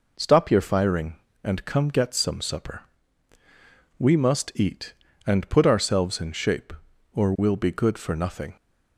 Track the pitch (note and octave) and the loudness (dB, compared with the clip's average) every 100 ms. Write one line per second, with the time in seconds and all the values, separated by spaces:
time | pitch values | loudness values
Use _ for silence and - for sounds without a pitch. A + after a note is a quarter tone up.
0 | _ - - D3+ E3 G#2 - G2 G2 F2 | _ -14 4 4 6 2 2 0 2 0
1 | D#2+ D#2 _ _ G#2 F#2+ - C#3+ D3 C#3+ | -4 -10 _ _ -6 -6 -2 -2 0 0
2 | B2 - - - - D#2 - - _ _ | -2 -2 -4 -6 -8 -10 -12 -16 _ _
3 | _ _ _ _ _ _ - _ _ _ | _ _ _ _ _ _ -20 _ _ _
4 | C3 D#3+ B2+ C#3+ - - G2 - - _ | 2 4 2 0 -4 -2 -2 -2 -18 _
5 | _ _ - G2 - D3+ D#3 G#2+ - G2 | _ _ 0 0 2 4 4 2 0 0
6 | F2+ - E2 D#2+ - F2 - - - _ | 0 -4 -8 -4 -4 -4 -8 -20 -20 _
7 | _ - G2+ F#2+ G#2 G2 F#2 - A#2 G#2+ | _ -2 0 2 0 2 -2 0 -2 -2
8 | - D#2+ F2 - C#2+ - _ _ _ | -6 -4 -4 -6 -14 -14 _ _ _